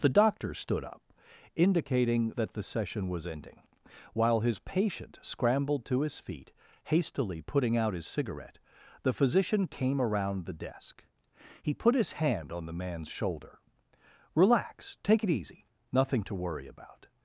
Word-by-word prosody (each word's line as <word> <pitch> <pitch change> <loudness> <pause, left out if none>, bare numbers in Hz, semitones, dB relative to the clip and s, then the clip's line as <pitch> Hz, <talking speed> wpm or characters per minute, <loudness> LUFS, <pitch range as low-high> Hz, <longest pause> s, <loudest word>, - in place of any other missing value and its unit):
The 145 - +6
doctor 210 +9 +4
stood - - -2
up, - - -15 0.4
indicating 125 - +3
that 115 -2 -1
the 105 - -5
session 105 -3 -3
was 90 -1 -4
ending. 80 -3 -10 0.5
While 115 +1 +4
his 115 -3 0
patient 195 0 -2
scrambled 135 +1 +1
to 130 +1 +1
his 150 -2 -4
feet, 75 -8 -11 0.3
hastily 135 - 0
putting 120 - +1
out 110 -4 +1
his 85 -3 -6
cigarette, - - -5 0.4
the 130 - +3
physician 190 - +3
came 135 -1 -1
around 100 -5 0
the 95 - -5
desk. 80 - -12 0.6
He 150 - -1
put 235 +3 +4
his 230 - +1
hand 105 - -1
on 85 -1 -5
the 80 - -9
man's 85 -3 -6
shoulder, - - -5 0.8
"Relax, 205 +7 +4
take 215 +1 +4
it 200 - +2
easy 105 - -3 0.3
nothing 130 -2 +3
to 100 - -7
worry 90 -4 -5
about. - - -19
120 Hz, 155 wpm, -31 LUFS, 95-150 Hz, 0.8 s, The